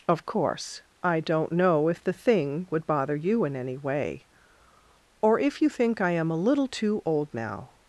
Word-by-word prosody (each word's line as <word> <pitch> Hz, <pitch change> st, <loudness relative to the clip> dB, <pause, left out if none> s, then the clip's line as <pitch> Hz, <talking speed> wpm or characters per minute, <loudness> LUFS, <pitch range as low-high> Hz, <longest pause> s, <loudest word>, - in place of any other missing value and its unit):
Of -, -, +2 dB
course -, -, -3 dB, 0.2 s
I 175 Hz, -2 st, +2 dB
don't 160 Hz, -1 st, -1 dB
know 165 Hz, -3 st, +4 dB
if 170 Hz, +1 st, -1 dB
the 185 Hz, -, 0 dB
thing 175 Hz, -, +1 dB
would 160 Hz, +1 st, -2 dB
bother 150 Hz, -1 st, 0 dB
you 200 Hz, +10 st, +1 dB
in 140 Hz, -, -2 dB
any 130 Hz, 0 st, -6 dB
way, 140 Hz, 0 st, -4 dB, 1.0 s
or 220 Hz, +1 st, +5 dB
if 285 Hz, -, 0 dB
you 310 Hz, -, +6 dB
think 230 Hz, -5 st, 0 dB
I 180 Hz, -1 st, +3 dB
am 165 Hz, -1 st, 0 dB
a -, -, -1 dB
little 265 Hz, -, +2 dB
too 215 Hz, -4 st, -2 dB
old 150 Hz, -2 st, 0 dB
now. 110 Hz, -3 st, -8 dB
165 Hz, 190 wpm, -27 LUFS, 150-210 Hz, 1.0 s, you